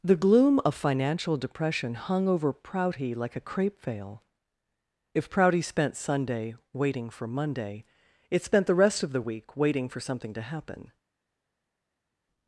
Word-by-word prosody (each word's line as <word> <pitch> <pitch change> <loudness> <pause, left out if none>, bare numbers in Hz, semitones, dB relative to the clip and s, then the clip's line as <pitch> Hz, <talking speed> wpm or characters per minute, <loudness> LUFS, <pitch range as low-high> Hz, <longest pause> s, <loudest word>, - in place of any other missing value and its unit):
The 190 +2 +6
gloom 235 - +7
of 150 - +4
financial 150 +4 0
depression 130 -1 -3
hung 185 +10 -1
over 170 -6 +2
Prouty 175 -6 -4
like 120 0 -6
a - - -6
crepe 195 +1 -3
veil. 105 -3 -9 0.9
If 155 - -1
Prouty 180 -3 +5
spent 155 -2 -1
Sunday 125 -6 -3 0.2
waiting 130 -4 -2
for 115 +4 -9
Monday, 120 -5 -5 0.5
it 180 -1 +1
spent 200 +1 +4
the 190 - +4
rest 200 +2 +5
of 165 -8 -3
the 130 - 0
week 115 +1 -9
waiting 145 -4 +1
for 125 - -9
something 120 -3 -7
to 110 +1 -8
happen. 150 +5 -11
140 Hz, 150 wpm, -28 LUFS, 120-180 Hz, 0.9 s, gloom